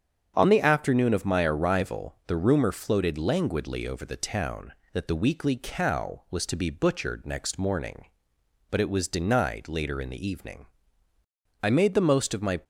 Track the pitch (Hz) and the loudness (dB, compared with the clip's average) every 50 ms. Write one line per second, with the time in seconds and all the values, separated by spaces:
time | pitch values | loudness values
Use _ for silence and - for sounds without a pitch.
0 | _ _ _ _ _ _ _ 92 92 190 214 214 - 151 151 147 - - 127 123 | _ _ _ _ _ _ _ 4 6 6 6 6 6 4 2 4 2 2 4 4
1 | 123 120 110 95 - 101 92 90 85 80 76 76 85 87 95 92 92 - 60 50 | 4 4 2 2 2 2 2 4 4 2 2 2 2 2 2 0 0 -2 -6 -8
2 | 50 - - _ _ - 90 80 87 113 147 151 127 98 - - - - 110 101 | -8 -12 -16 _ _ -4 -2 2 4 4 4 6 4 2 0 -4 -2 0 0 2
3 | 92 85 76 76 78 98 143 185 175 113 80 76 69 69 64 62 58 62 65 - | 2 0 -2 -2 -2 0 0 0 -2 -2 -2 -4 -4 -4 -6 -6 -6 -6 -8 -8
4 | 69 69 69 - - - - 104 85 65 57 52 50 - - _ _ _ _ 90 | -8 -12 -8 -8 -8 -4 -2 -2 -2 -2 -6 -8 -12 -16 -20 _ _ _ _ -6
5 | - - 85 80 95 135 160 - - 143 131 117 - - - - 180 147 85 64 | -2 -2 -2 2 2 0 0 2 -2 -2 -2 -2 -6 -10 -4 -2 -2 0 0 -2
6 | 52 50 50 - _ _ - 85 - - - 82 90 82 71 - - 175 175 - | -4 -6 -10 -14 _ _ -6 -6 -4 -4 -4 -2 -2 -4 -2 0 0 0 0 0
7 | - 62 60 58 - 71 71 67 - - - - 95 98 98 80 65 55 50 - | -6 -6 -6 -6 -8 -8 -8 -6 -6 -8 -6 -2 -2 -2 -2 -2 -4 -8 -12 -16
8 | - _ _ _ _ _ _ _ _ _ _ _ _ _ - 98 107 80 98 95 | -20 _ _ _ _ _ _ _ _ _ _ _ _ _ -2 -2 0 0 0 -2
9 | 85 - - 87 82 98 120 127 90 65 55 55 - - 80 80 76 71 71 67 | -2 -2 -4 -2 0 2 2 2 2 0 -4 -8 -10 -6 -4 -4 -2 -2 -4 -4
10 | 65 64 64 62 92 101 90 - - - - - 92 _ _ _ _ _ _ _ | -6 -6 -8 -6 -6 -6 -6 -8 -12 -16 -16 -16 -20 _ _ _ _ _ _ _
11 | _ _ _ _ _ _ _ _ _ _ _ _ - 104 120 160 196 208 190 214 | _ _ _ _ _ _ _ _ _ _ _ _ 0 2 4 4 4 4 2 2
12 | 185 156 139 135 - - - 98 104 101 92 85 - | 4 4 4 4 2 -2 -4 -2 -2 -2 -2 -2 -2